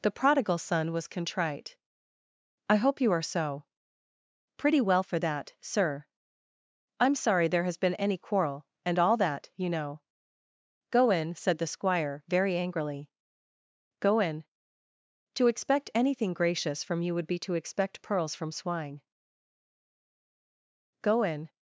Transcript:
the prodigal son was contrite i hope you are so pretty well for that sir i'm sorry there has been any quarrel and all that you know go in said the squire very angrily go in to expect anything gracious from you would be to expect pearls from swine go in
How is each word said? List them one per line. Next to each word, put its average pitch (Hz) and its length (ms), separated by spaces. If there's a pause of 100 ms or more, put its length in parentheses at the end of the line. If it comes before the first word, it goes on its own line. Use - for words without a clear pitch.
the 208 100
prodigal 262 460
son 165 340
was 165 160
contrite 170 680 (920)
i 214 80
hope 269 240
you 233 100
are 165 100
so 151 440 (920)
pretty 302 240
well 190 220
for 170 160
that 156 420
sir 151 460 (920)
i'm 269 160
sorry 180 320
there 175 180
has 180 120
been 180 180
any 196 220
quarrel 151 480 (180)
and 175 140
all 185 200
that 160 380
you 180 140
know 151 320 (880)
go 247 220
in 165 240
said 175 240
the 165 80
squire 156 600
very 185 300
angrily 151 540 (880)
go 208 200
in 160 240 (920)
to 247 120
expect 269 460
anything 240 400
gracious 170 480
from 170 200
you 175 120
would 170 140
be 175 120
to 185 140
expect - 480
pearls 170 320
from 160 180
swine 151 500 (2000)
go 226 220
in 160 260 (180)